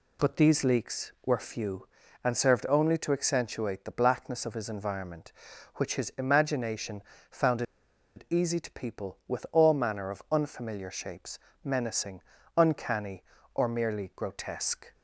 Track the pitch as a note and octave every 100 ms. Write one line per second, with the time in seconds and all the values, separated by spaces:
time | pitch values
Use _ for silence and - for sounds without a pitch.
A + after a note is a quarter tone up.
0 | _ _ C#3+ - D#3 D3+ C3 B2 - -
1 | - _ - B2 - - G#2 F#2+ - _
2 | - - B2+ A#2+ C#3 B2 - D3 D#3 E3
3 | - C#3 - C3+ A#2+ - G#2+ F#2+ - -
4 | B2 B2+ - - A#2+ A2 G#2+ G#2 G2+ G2
5 | F#2 E2 - - - - - - C3+ -
6 | A#2+ - C3 C#3+ D3+ C#3 A#2 A2 - G#2
7 | - - _ - C3+ A#2+ A#2+ _ _ _
8 | _ - - E3+ F3 E3+ - - A#2+ -
9 | G2 - - B2 - E3 D#3+ D3+ A#2 G2+
10 | F#2+ G2+ - D#3 D3 - A#2 G#2 F#2 -
11 | - F2 - - _ _ C#3 C3 A#2 -
12 | G2+ F#2+ _ - _ - E3 D3+ - A2
13 | G#2 F#2+ _ _ _ - A#2+ A#2 A2+ G#2+
14 | F#2+ - G#2 - - F2 - - - _